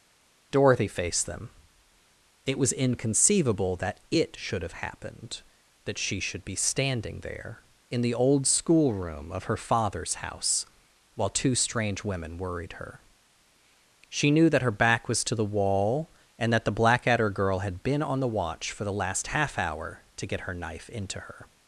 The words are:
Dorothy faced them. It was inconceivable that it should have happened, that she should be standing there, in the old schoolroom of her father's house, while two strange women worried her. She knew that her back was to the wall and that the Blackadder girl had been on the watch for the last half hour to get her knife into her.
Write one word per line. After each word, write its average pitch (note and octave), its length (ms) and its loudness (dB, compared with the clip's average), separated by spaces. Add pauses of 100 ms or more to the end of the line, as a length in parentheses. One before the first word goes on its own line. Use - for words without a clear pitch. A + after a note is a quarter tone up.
(520)
Dorothy C3 380 6
faced - 360 -2
them. F2+ 240 -10 (960)
It C3+ 120 -2
was C#3 160 2
inconceivable A#2 1040 2
that - 240 -4 (100)
it C#3+ 260 0
should F2 260 -6
have E2 100 -8
happened, - 720 -12 (420)
that G#2 140 -6
she G2 200 -4
should - 240 -6
be F#2+ 120 -8
standing A2 640 -2
there, - 440 -12 (280)
in A#2+ 100 0
the A#2+ 140 2
old C3+ 320 4
schoolroom F#2+ 840 2
of F#2 140 -6
her G#2+ 120 0
father's G#2+ 580 0
house, - 500 -4 (480)
while G2+ 160 0
two C3 240 2
strange G#2+ 500 -2
women E2+ 340 -4
worried F2+ 360 -6
her. - 280 -14 (1080)
She - 220 2
knew D#3+ 180 6
that C#3 140 4
her B2 80 2
back A#2 360 2
was A#2 180 0
to - 100 -2
the A2+ 100 2
wall G2+ 680 0 (280)
and A#2 140 2
that A2+ 120 2
the A2+ 60 2
Blackadder A2+ 600 4
girl F#2+ 280 0
had F#2 240 -6
been D3 200 0
on C3+ 180 -2
the C3 80 0
watch F#2 440 -4
for - 120 -8
the G2+ 80 -2
last F#2+ 360 -2
half D3 300 -2
hour D#2+ 440 -4 (140)
to - 100 -8
get G2 140 -4
her F#2 140 -8
knife E2 340 -10
into - 320 -8
her. - 280 -18 (180)